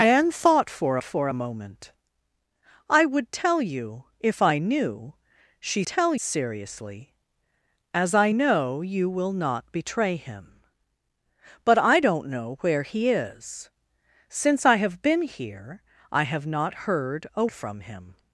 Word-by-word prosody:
Anne 265 Hz, +9 st, +6 dB
thought 320 Hz, -4 st, +4 dB
for 130 Hz, -1 st, -2 dB
for 140 Hz, +2 st, -3 dB
a 135 Hz, -, -2 dB
moment. 115 Hz, -5 st, -10 dB, 1.0 s
"I 310 Hz, +1 st, +7 dB
would 285 Hz, -5 st, -2 dB
tell 340 Hz, -4 st, +1 dB
you 125 Hz, -, -7 dB, 0.2 s
if 225 Hz, -2 st, -1 dB
I 150 Hz, -1 st, +5 dB
knew," 155 Hz, -, -3 dB, 0.5 s
she 200 Hz, -3 st, -2 dB
tell 340 Hz, -3 st, +1 dB
seriously, 110 Hz, -, -6 dB, 0.8 s
"as 180 Hz, +2 st, +1 dB
I 210 Hz, 0 st, +5 dB
know 215 Hz, -, +1 dB
you 185 Hz, 0 st, -2 dB
will 185 Hz, +1 st, -3 dB
not 135 Hz, -11 st, -4 dB
betray 180 Hz, +3 st, -2 dB
him. 105 Hz, -, -16 dB, 1.0 s
But 230 Hz, -1 st, +6 dB
I 320 Hz, +8 st, +6 dB
don't 160 Hz, -, +1 dB
know 125 Hz, -2 st, -8 dB
where 160 Hz, -5 st, +1 dB
he 220 Hz, -, -3 dB
is. 250 Hz, -, -4 dB, 0.6 s
Since 290 Hz, -2 st, +1 dB
I 240 Hz, -3 st, +8 dB
have 200 Hz, -4 st, -3 dB
been 320 Hz, +4 st, +3 dB
here 125 Hz, -, -11 dB, 0.3 s
I 145 Hz, -, +2 dB
have 150 Hz, 0 st, -5 dB
not 155 Hz, +2 st, -4 dB
heard 150 Hz, -3 st, -3 dB
a 220 Hz, +2 st, +1 dB
from 105 Hz, -, -11 dB
him." 95 Hz, -3 st, -17 dB
170 Hz, 140 wpm, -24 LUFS, -, 1.0 s, I